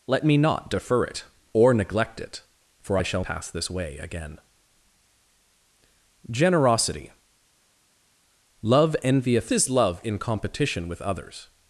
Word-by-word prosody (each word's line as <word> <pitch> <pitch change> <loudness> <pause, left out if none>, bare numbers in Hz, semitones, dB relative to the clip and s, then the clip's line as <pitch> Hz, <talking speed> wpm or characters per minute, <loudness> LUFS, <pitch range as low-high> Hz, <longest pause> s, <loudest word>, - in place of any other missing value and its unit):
Let 135 +3 0
me 150 -1 +5
not 155 +2 +1
defer - - 0
it - - -8 0.3
or 115 +4 +7
neglect 100 -6 -2
it, - - -12 0.4
for 100 - -2
I 95 - +2
shall 95 0 -3
pass - - -8
this 85 +1 -5
way 90 -5 -7
again." 80 -1 -12 1.9
Generosity. 120 - +2 1.5
"Love 150 +8 +4
envieth 130 - +1
is 215 - +3
love 90 -8 +2
in 105 -3 -5
competition 110 - -3
with 85 - -10
others. - - -8
115 Hz, 125 wpm, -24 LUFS, 90-135 Hz, 1.9 s, or